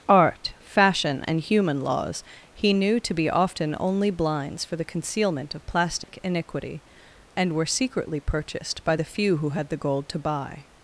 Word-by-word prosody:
Art, - - +6
fashion 180 -9 +4
and 160 0 0
human 160 -5 +2
laws - - -2 0.3
he 205 -1 +3
knew 200 +4 +3
to - - -2
be 160 -2 +1
often 170 -4 +1
only 195 +2 +1
blinds 155 -3 -2
for 170 - -6
the 165 -1 -4
concealment 165 -3 -2
of 150 - -14
plastic 170 -2 -1
iniquity, 175 -3 -4 0.5
and 185 -3 +1
were 160 +1 0
secretly 170 - 0
purchased 155 +1 -5
by 160 - +3
the 160 0 0
few 195 0 +1
who 150 0 -1
had 145 0 -3
the 160 - -3
gold 140 0 -2
to 175 - -5
buy. 145 -1 -5
165 Hz, 170 wpm, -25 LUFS, 150-185 Hz, 0.5 s, Art